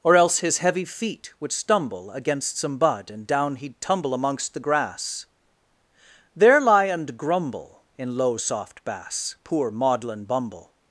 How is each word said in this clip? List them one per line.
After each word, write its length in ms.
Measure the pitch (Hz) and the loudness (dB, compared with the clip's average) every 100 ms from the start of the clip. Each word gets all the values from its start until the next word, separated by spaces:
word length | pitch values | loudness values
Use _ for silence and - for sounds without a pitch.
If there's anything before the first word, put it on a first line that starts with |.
Or 120 | 165 | 8
else 240 | 175 175 - | 6 6 2
his 200 | 170 - | 0 2
heavy 260 | 180 180 | 0 0
feet 460 | 175 - 226 156 - _ | -6 -6 -6 -6 -16 _
would 120 | 147 | -8
stumble 600 | - - 208 135 95 95 | -6 0 0 0 -8 -12
Against 460 | 123 139 143 - - | -6 -2 -2 -4 -4
some 200 | 151 135 | -6 2
bud 320 | 160 107 98 | 2 2 -8
and 160 | 107 107 | -14 -2
down 300 | 143 143 131 | 0 0 -4
he'd 220 | 139 - | -12 -10
tumble 340 | - 190 147 | -2 -2 0
Amongst 400 | 127 135 139 - | -2 -2 -2 -8
the 40 | 147 | -6
grass; 680 | 135 147 113 - - - - _ _ _ _ _ _ _ _ _ _ | 0 0 0 -8 -10 -10 -14 _ _ _ _ _ _ _ _ _ _
there 240 | 160 220 285 | 4 6 8
lie 260 | 254 202 | 6 4
and 300 | 196 175 143 | 4 -2 -6
grumble 680 | 117 147 180 156 107 69 _ _ - | -6 -2 0 -2 -8 -14 _ _ -10
In 180 | 127 123 | -6 0
low, 200 | 127 113 | 0 0
soft 460 | - 113 95 - | -4 -4 -6 -10
bass 520 | - 98 - - - - | -10 -10 -10 -8 -8 -12
poor 260 | - 160 123 | -4 -2 -2
maudlin 560 | 107 131 123 120 107 | 0 0 0 -4 -10
bumble! 480 | 101 127 120 90 - _ _ | -4 -4 -4 -12 -20 _ _